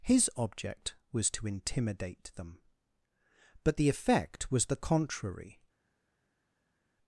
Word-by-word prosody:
His 250 -1 +6
object 115 -5 -5 0.2
was 110 -5 +3
to 110 - -5
intimidate 100 -2 -4
them. 85 -1 -14 1.0
But 155 -1 +2
the 150 -2 +5
effect 235 - +1
was 125 -5 +4
the 140 - -2
contrary. 155 - -2
115 Hz, 100 wpm, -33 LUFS, 95-155 Hz, 1.0 s, His